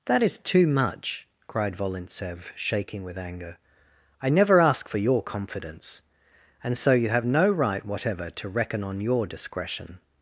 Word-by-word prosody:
'That 250 - +3
is 215 - +2
too 185 -1 +4
much!' 135 -5 -1 0.2
cried 105 -4 -2
Volintsev, 90 -1 -6
shaking 105 -2 -3
with 90 0 -10
anger, 90 -2 -10 0.6
'I 130 - 0
never 190 +4 +7
ask 160 -3 +4
for - - -4
your 115 +3 +2
confidence; 100 0 -9 0.6
and 125 0 -2
so 135 - +4
you 120 -3 +4
have 120 +1 +1
no 155 +11 +4
right 135 - 0
whatever 100 -4 -5
to 100 - -8
reckon 110 0 -2
on 95 0 -6
your 115 +1 0
discretion! 85 -1 -7
110 Hz, 160 wpm, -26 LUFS, 95-130 Hz, 0.6 s, never